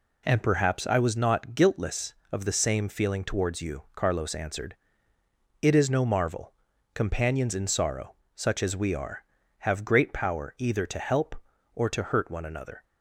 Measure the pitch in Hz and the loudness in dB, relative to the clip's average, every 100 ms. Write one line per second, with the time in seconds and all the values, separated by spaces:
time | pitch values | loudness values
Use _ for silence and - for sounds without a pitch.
0 | _ _ - 95 110 95 95 - - 123 | _ _ 0 2 4 4 2 2 0 2
1 | 120 110 117 113 - 117 185 - 87 - | 2 2 2 2 -2 4 4 4 -6 -6
2 | - _ _ 101 98 - 113 107 104 - | -8 _ _ -4 -2 0 0 0 -2 -2
3 | 104 98 95 98 87 85 82 69 - - | -2 0 -2 -2 -2 -2 -8 -8 -12 -2
4 | 95 87 78 80 80 - - - _ _ | 0 0 -2 -6 -8 -8 -10 -12 _ _
5 | _ _ _ _ _ _ 151 151 139 131 | _ _ _ _ _ _ 4 6 4 2
6 | 123 98 85 - - _ _ _ _ - | 2 2 0 -4 -12 _ _ _ _ -4
7 | 107 - 120 131 123 95 98 - 78 65 | 0 2 2 2 0 -2 -2 0 0 -2
8 | - _ _ - 117 - 98 92 101 78 | -12 _ _ -4 -2 0 -2 0 -2 -2
9 | 65 - _ _ _ _ - 98 107 113 | -6 -10 _ _ _ _ -2 -2 2 2
10 | - - 95 82 73 - 123 104 90 82 | 2 -2 -4 -4 -8 -4 -2 -2 -2 -6
11 | - 131 - - _ _ _ - 117 - | 0 0 0 -8 _ _ _ -4 -2 -2
12 | - 117 - 82 80 78 65 - _ _ | 0 0 0 -8 -8 -10 -12 -16 _ _